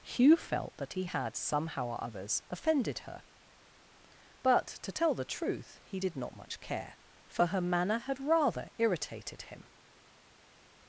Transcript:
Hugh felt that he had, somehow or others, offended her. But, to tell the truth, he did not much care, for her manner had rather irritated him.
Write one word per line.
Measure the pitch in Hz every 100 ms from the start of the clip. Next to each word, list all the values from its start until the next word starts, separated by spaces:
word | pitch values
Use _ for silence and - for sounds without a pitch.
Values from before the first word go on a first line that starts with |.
Hugh | - - 262
felt | 330 - 113 110 -
that | 139
he | 180
had, | 185 151 120
somehow | - - 151 160 143 123
or | 117
others, | 123 107 98 - -
offended | - - 302 180 -
her. | - - - - - - - - - - - - - -
But, | - - - -
to | -
tell | - 330
the | 180
truth, | 127 - - 120 - -
he | - 190
did | 185
not | 143 123 104
much | 107 -
care, | - 113 82 - - -
for | - - 170
her | 185
manner | 175 175 185 226
had | 277 269
rather | 277 330 285 - - -
irritated | 226 175 - 107 - -
him. | - - - - - - - - - - - - - -